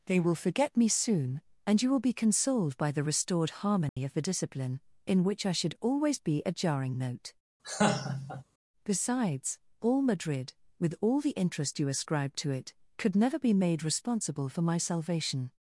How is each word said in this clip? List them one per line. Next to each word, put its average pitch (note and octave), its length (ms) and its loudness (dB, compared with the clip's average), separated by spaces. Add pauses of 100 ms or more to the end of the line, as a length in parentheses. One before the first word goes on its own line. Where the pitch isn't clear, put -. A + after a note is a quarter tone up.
They F#3 140 4
will E3+ 160 4
forget B3+ 400 0
me A#3 120 6
soon, D3+ 540 0 (240)
and G#3 160 4
you B3+ 80 2
will C4+ 100 2
be A#3 140 0
consoled G#3+ 640 2
by D3+ 140 0
the C#3+ 120 -2
restored D#3+ 480 0
harmony F3 520 -2
of C3+ 100 -6
the D#3+ 80 0
discipline, C3+ 640 -4 (260)
in F#3 180 4
which G3 200 -2
I F#3+ 80 0
should D#3+ 280 -2
always C#4+ 380 0
be D3+ 260 0
a F#3 80 0
jarring C3+ 440 -2
note. B2+ 360 -6 (1500)
Besides, G3+ 760 -2 (220)
all B3+ 200 2
Madrid, D#3+ 520 -2 (260)
with E3 220 0
all B3+ 180 2
the D4 160 -2
interest E3 440 -2
you C#3+ 80 0
ascribe C#3 500 -2
to C#3+ 140 -2
it, C3 220 -6 (240)
could F#3+ 180 0
never C4+ 240 4
be A3+ 140 2
made E3+ 300 2
responsible D#3 680 -2
for F3 120 -4
my E3+ 160 2
salvation.' D#3+ 760 -4 (180)